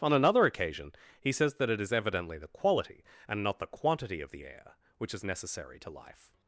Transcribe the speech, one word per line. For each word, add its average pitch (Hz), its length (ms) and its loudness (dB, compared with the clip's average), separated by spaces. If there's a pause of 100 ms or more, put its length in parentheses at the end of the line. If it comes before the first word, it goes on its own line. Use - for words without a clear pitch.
On 151 120 4
another 185 320 6
occasion 76 460 -2 (280)
he 135 120 0
says 143 240 2
that 127 140 0
it 110 100 2
is 104 140 -2
evidently 92 440 -2
the 76 100 -14
quality - 560 0 (240)
and 104 160 -2
not 101 160 0
the - 80 -6
quantity 120 540 -2
of 71 100 -10
the 71 140 -14
air - 320 -20 (220)
which 113 160 -6
is 98 100 -10
necessary 90 540 -8
to - 120 -12
life. - 420 -20 (140)